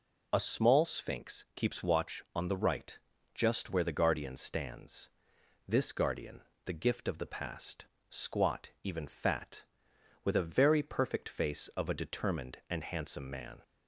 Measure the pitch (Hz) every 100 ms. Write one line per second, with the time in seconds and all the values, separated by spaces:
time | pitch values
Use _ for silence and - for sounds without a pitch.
0 | _ _ _ 98 - - 113 139 165 -
1 | - 65 - - - - 110 - 90 80
2 | 82 - - 87 87 95 98 67 - -
3 | _ _ _ - 113 120 - 95 82 78
4 | 82 78 69 65 - 82 67 57 53 -
5 | - _ _ _ _ _ - 113 139 -
6 | 73 65 60 - _ _ - 80 123 117
7 | - 80 - - 64 - - - - _
8 | _ - - 208 190 - - _ - 160
9 | 147 - - - - - - _ _ _
10 | _ _ - 98 82 80 143 156 - -
11 | 131 - - - 78 71 - - 82 76
12 | 78 - 98 82 64 - _ 85 - 82
13 | 73 - 67 67 58 57 _ _